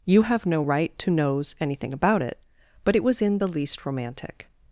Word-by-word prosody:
You 200 +4 +7
have 230 -2 0
no 165 -3 +2
right 145 +2 0
to - - -1
knows 145 -3 0
anything 140 -3 -4
about 205 +10 +3
it, - - -6 0.5
but 200 +3 +4
it 220 - +3
was 250 -3 +2
in 205 -1 +2
the 195 -1 0
least 145 -5 -4
romantic." 130 -3 -8
160 Hz, 205 wpm, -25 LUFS, 140-205 Hz, 0.5 s, You